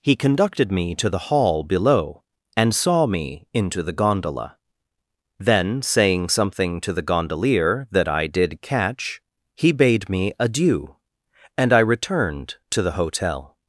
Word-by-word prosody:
He 140 -2 +4
conducted 140 - +1
me 85 -2 -2
to - - 0
the - - -6
hall 80 0 +2
below 75 - +1 0.3
and 110 0 +4
saw 170 +5 +3
me 80 -10 -6
into 95 -6 -2
the - - -6
gondola. 95 -10 -2 0.8
Then 110 +2 +2
saying 95 -8 +2
something 95 -4 0
to 100 - -4
the 90 - -3
gondolier 115 - 0
that - - +2
I 80 0 -1
did 90 +3 -2
catch, - - -3 0.3
he 165 +2 +4
bade 120 - +3
me 95 +1 -2
adieu, 135 +9 0 0.6
and 125 -1 +4
I 115 - +8
returned 110 - -1
to - - +1
the - - -2
hotel. - - -4
100 Hz, 145 wpm, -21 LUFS, 90-125 Hz, 0.8 s, I